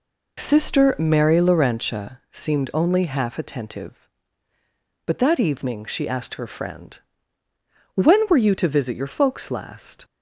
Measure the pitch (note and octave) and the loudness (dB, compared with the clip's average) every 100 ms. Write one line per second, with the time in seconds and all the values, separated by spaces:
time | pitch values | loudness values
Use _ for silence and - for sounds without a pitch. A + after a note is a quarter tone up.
0 | _ _ _ - - D4+ - C#4 C4+ - | _ _ _ -12 2 2 4 4 4 4
1 | D#3+ D#3 D3+ E3+ F3 F3 C3 A2+ - G#2+ | 2 4 4 4 4 4 2 0 -4 -6
2 | G2+ B2+ _ - - C#3+ C3 D3+ F3 F3+ | -8 -14 _ -10 -2 -2 0 -2 0 0
3 | F3 C3+ A#2+ - - C3 A2 G2+ F2+ _ | 0 -2 -4 -4 -8 -8 -8 -10 -12 _
4 | _ _ _ _ _ _ _ _ _ _ | _ _ _ _ _ _ _ _ _ _
5 | - D#3 C4 E4 F3 C#3 C3 G#2+ G#2+ - | -6 0 2 2 0 -2 -6 -6 -8 -6
6 | C#3+ B2+ - - A#2+ - G2 D#2+ - - | -4 -4 -8 -10 -10 -8 -8 -8 -18 -20
7 | _ _ _ _ _ _ _ _ _ - | _ _ _ _ _ _ _ _ _ 2
8 | G#3 G#4+ A4 D4+ G#3+ F#3+ E3 C#3+ B2+ G2+ | 4 4 4 4 4 2 2 0 0 -6
9 | C3+ - C#4 - - A2+ - - - - | -8 0 0 0 -6 -6 -8 -16 -18 -18
10 | - _ | -20 _